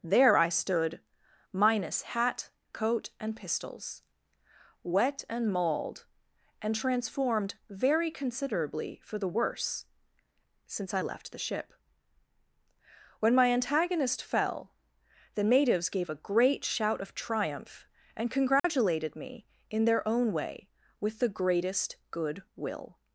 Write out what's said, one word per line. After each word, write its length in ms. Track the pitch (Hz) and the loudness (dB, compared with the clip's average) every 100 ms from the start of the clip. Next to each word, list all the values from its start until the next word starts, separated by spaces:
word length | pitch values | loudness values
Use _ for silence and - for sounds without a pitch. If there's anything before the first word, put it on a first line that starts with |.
There 320 | 165 214 262 | 4 6 8
I 140 | 160 165 | 6 4
stood, 500 | - - 175 160 - _ _ _ _ _ | 0 0 0 0 -4 _ _ _ _ _
minus 520 | 190 214 220 165 - - | 2 2 2 -2 -6 -6
hat, 380 | 233 240 - - _ _ | -2 -2 -2 -14 _ _
coat, 380 | - 220 233 - _ | -4 -2 -2 -4 _
and 160 | 214 214 | -8 -8
pistols; 680 | 175 - - 208 - - _ _ _ _ _ - - _ | -6 -6 -6 -10 -14 -16 _ _ _ _ _ -20 -20 _
wet 400 | 180 180 254 277 - | 0 2 2 0 -6
and 240 | 240 226 | -2 0
mauled, 540 | 185 170 147 104 - _ _ _ _ _ _ | 2 2 0 -4 -10 _ _ _ _ _ _
and 140 | 214 220 | -4 -2
transformed 800 | 262 254 247 - 262 220 196 - _ | 0 -2 -2 -2 0 0 -2 -8 _
very 440 | 196 254 320 339 | 0 2 2 0
considerably 880 | 330 262 - 277 190 147 156 - - | -2 -4 -2 -2 0 -2 -4 -6 -10
for 160 | - 208 | -8 -4
the 100 | 190 | -2
worse 580 | 185 214 - - - - _ _ _ _ _ _ _ _ | 0 -2 -2 -6 -6 -12 _ _ _ _ _ _ _ _
since 260 | - 190 | -8 -4
I 80 | 190 | -2
left 320 | 160 - - | -4 -6 -12
the 60 | - | -10
ship. 340 | - 202 - _ _ _ _ _ _ _ _ _ _ _ _ - - _ | -6 -6 -8 _ _ _ _ _ _ _ _ _ _ _ _ -20 -20 _
When 160 | 220 254 | 4 6
my 140 | 247 | 6
antagonist 720 | 247 247 294 339 349 254 - | 4 2 0 2 0 0 -2
fell, 520 | - 220 165 - - _ _ _ _ _ _ | -2 0 0 -4 -12 _ _ _ _ _ _
the 100 | - | -2
natives 440 | 208 254 269 180 - | 4 4 4 2 0
gave 220 | 190 175 | -4 -4
a 120 | 147 | -6
great 440 | - 208 254 277 - | 0 2 4 2 -4
shout 340 | - 214 226 | -2 -2 -2
of 140 | 185 | -6
triumph, 720 | - - 220 170 143 - - - _ _ - | -10 -4 -2 -2 -4 -10 -20 -20 _ _ -6
and 160 | 233 | -2
congratulated 840 | 269 262 269 339 285 202 160 156 - | 0 2 2 2 2 2 0 -2 -6
me 300 | 139 - _ _ _ | -12 -12 _ _ _
in 160 | 220 226 | 2 4
their 200 | 226 - | 4 2
own 260 | 233 240 | 2 2
way 380 | 165 127 - - _ _ _ | 0 -2 -8 -16 _ _ _
with 200 | 214 220 | -4 0
the 80 | 233 | -2
greatest 680 | 196 185 175 180 196 - - _ | 2 2 2 0 -4 -6 -10 _
good 320 | 170 156 165 - - | -4 -4 -4 -12 -6
will. 420 | 135 95 - - _ | -6 -6 -12 -18 _